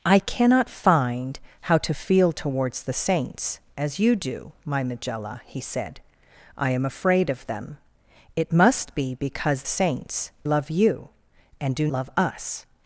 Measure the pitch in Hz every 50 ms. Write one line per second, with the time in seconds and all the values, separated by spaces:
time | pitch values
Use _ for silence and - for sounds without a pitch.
0 | _ 175 190 196 - - - - 240 240 254 254 240 - - - - 196 170 147
1 | 127 123 120 123 127 131 139 - - - _ _ - - 170 156 - - 151 -
2 | - - 190 190 185 170 156 - - 151 131 131 131 127 - - - - 123 -
3 | - - 190 160 123 - - - - - - - _ _ _ - 147 147 - -
4 | 208 233 240 196 - 131 120 - - - - _ _ 151 143 139 127 127 123 -
5 | - 131 117 113 104 104 - - - - - 135 - - - 127 104 87 - -
6 | - _ _ _ _ _ _ - - - - - 139 131 127 127 135 135 - -
7 | - 185 185 185 180 151 131 - - - 113 104 - - 147 - _ _ _ _
8 | _ _ _ _ _ _ _ - 160 _ 165 165 180 233 262 - - - _ 156
9 | 135 131 127 - 139 135 - - - 156 143 131 - - - - 190 175 131 -
10 | - - - - - - _ _ _ 147 151 151 143 - 156 175 214 220 143 -
11 | - - _ _ _ _ _ _ _ _ - _ 147 135 131 135 151 151 139 127
12 | 131 135 - - 185 147 - - - - - - - _ _ _ _